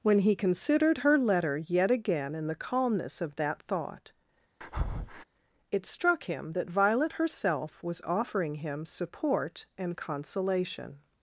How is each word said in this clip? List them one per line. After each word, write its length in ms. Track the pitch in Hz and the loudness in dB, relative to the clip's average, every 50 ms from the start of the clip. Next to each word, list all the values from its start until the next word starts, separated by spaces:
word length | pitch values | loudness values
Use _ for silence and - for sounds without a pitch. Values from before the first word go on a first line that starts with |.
| _ | _
When 160 | 214 208 202 | 4 4 6
he 160 | 185 214 202 | 6 4 2
considered 640 | - 208 185 185 - - - 294 311 311 311 320 254 | 4 2 0 0 0 2 2 4 4 6 4 2 4
her 200 | - 285 294 285 | 4 4 4 6
letter 400 | 254 220 190 180 170 151 139 151 | 4 4 2 2 2 0 -2 -2
yet 320 | 165 - 175 175 185 202 | -2 0 2 4 4 4
again 420 | 247 240 208 208 175 147 139 139 151 | 2 2 2 0 0 0 0 -2 -4
in 140 | 160 156 | -4 -4
the 80 | 156 160 | -4 -4
calmness 680 | - - - 254 254 262 247 220 185 - 135 - - | -6 -6 -2 0 2 2 2 2 0 0 -4 -4 -4
of 140 | 175 151 143 | -6 -4 -2
that 260 | - 151 147 - - | -2 -2 -2 -2 -4
thought, 500 | - - 202 170 147 - - - _ - _ _ _ _ _ _ _ _ _ _ - - - - - - - - - - - - - _ _ _ _ _ _ _ _ _ | -4 -4 -2 -2 -2 -4 -8 -12 _ -20 _ _ _ _ _ _ _ _ _ _ -18 -8 -4 -4 -2 -2 -4 -6 -8 -10 -14 -20 -20 _ _ _ _ _ _ _ _ _
it 160 | - 202 190 | -4 -4 -4
struck 380 | - - - - 349 349 - - | -6 -8 2 2 2 2 2 -2
him 300 | - 156 131 139 156 165 | -6 -6 -6 -6 -4 -4
that 160 | 180 - - | -4 -4 0
Violet 440 | 170 196 196 208 220 247 294 320 - | 2 4 4 4 4 2 0 -2 0
herself 720 | - 320 320 - - - 190 156 131 139 156 - - - | -2 -2 -2 -2 -2 0 0 0 0 -2 -8 -10 -8 -6
was 180 | 170 170 - - | -6 -6 -6 -4
offering 500 | - 175 202 240 - - 202 175 151 147 | -2 -2 -2 -2 -2 -2 -2 -2 -2 -4
him 320 | 147 156 151 143 151 160 | -6 -6 -6 -6 -6 -8
support 800 | - - - 180 - - - - 302 247 151 135 170 _ - - _ _ | -10 -6 -8 -8 -8 -6 -4 -2 0 0 0 -2 -4 _ -14 -20 _ _
and 180 | - 185 175 175 | -8 -6 -6 -6
consolation. 1040 | - - - 151 143 143 - - 196 190 196 190 185 180 - - - 123 120 143 - _ _ _ _ | -6 -6 -6 -6 -6 -6 -6 -4 -2 0 0 0 0 -2 -4 -6 -12 -12 -14 -14 -18 _ _ _ _